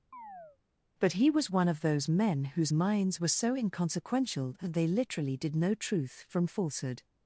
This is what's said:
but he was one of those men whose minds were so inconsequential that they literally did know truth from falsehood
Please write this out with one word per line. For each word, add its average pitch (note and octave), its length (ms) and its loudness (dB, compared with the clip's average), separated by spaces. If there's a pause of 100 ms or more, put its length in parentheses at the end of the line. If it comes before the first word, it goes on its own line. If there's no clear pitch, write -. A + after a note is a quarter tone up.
(1000)
but - 140 2
he B3 160 4
was C#4+ 220 0
one F3+ 160 2
of D#3+ 140 0
those D3+ 280 2
men E3 340 2
whose D3+ 300 0
minds F#3+ 480 2
were E3+ 80 -2
so A#3 280 0
inconsequential F3+ 1080 -2
that F3+ 120 -4
they E3 120 2
literally E3 520 0
did D3+ 180 -4
know E3+ 180 2
truth - 560 -4
from F3 160 0
falsehood C#3+ 600 -4 (220)